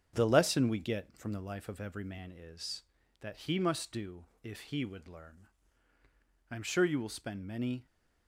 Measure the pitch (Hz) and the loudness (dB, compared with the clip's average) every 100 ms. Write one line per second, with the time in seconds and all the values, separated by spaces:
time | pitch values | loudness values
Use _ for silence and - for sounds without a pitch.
0 | _ - 113 131 175 151 123 110 87 107 | _ 4 8 8 8 4 4 4 0 -2
1 | - - 107 101 95 101 104 98 104 101 | -4 -10 -6 -4 -4 -6 -6 -8 -6 -6
2 | 95 92 92 87 82 82 - - _ _ | -8 -8 -12 -14 -16 -10 -8 -8 _ _
3 | _ _ 107 - - 180 180 156 - 120 | _ _ -12 -8 -2 2 2 0 -4 -6
4 | 98 87 87 _ 113 104 - 143 117 95 | -8 -10 -18 _ -12 -12 -6 -4 -4 -8
5 | 80 85 80 80 98 _ _ _ _ _ | -14 -16 -18 -20 -20 _ _ _ _ _
6 | _ _ _ _ _ 117 110 180 180 143 | _ _ _ _ _ -8 0 4 4 4
7 | 110 - 117 101 92 113 123 123 - _ | -2 -6 -6 -6 -6 -2 0 -2 -8 _
8 | _ _ | _ _